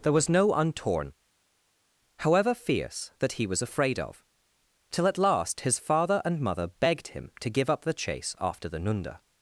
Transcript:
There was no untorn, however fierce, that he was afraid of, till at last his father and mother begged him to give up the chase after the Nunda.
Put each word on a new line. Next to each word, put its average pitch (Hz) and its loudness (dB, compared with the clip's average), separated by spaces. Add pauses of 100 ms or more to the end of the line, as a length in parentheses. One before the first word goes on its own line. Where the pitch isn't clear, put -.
There 151 2
was 156 4
no 190 6
untorn, 95 0 (1040)
however 202 4
fierce, - -2
that 131 -2
he 113 -2
was 92 0
afraid 131 -2
of, 58 -8 (680)
till 175 0
at 185 0
last 175 2
his 131 0
father 170 0
and 170 -2
mother 87 -2
begged 160 -2
him - -12 (100)
to 120 -4
give 131 0
up 151 -2
the 165 -2
chase - -6
after 87 -4
the 80 -6
Nunda. 92 -4 (180)